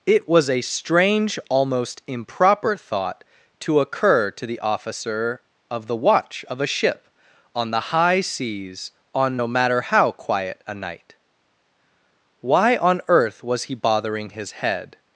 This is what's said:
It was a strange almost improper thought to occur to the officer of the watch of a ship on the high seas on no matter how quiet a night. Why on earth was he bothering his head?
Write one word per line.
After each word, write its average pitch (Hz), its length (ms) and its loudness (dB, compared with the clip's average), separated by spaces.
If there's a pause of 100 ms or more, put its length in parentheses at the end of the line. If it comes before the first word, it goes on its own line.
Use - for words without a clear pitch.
It 208 220 2
was 156 220 4
a 127 120 2
strange 202 760 0 (120)
almost 131 580 -2
improper 180 680 2
thought 95 480 -6 (380)
to 151 180 2
occur 135 520 2
to - 160 -12
the 117 120 -8
officer 110 840 -4 (280)
of 117 180 -8
the 120 80 -2
watch 160 540 0
of 127 100 -6
a 143 80 0
ship - 400 -2 (460)
on 117 180 -4
the 113 80 0
high 170 440 2
seas 98 720 -8 (200)
on 131 240 0
no 123 120 -2
matter 123 340 2
how 165 300 2
quiet 98 560 -4
a 107 80 -8
night. 92 420 -12 (1200)
Why 185 360 4
on 180 320 2
earth 127 340 2
was 120 220 -4
he 135 100 -8
bothering 107 560 -2
his 107 220 -10
head? 95 460 -6 (160)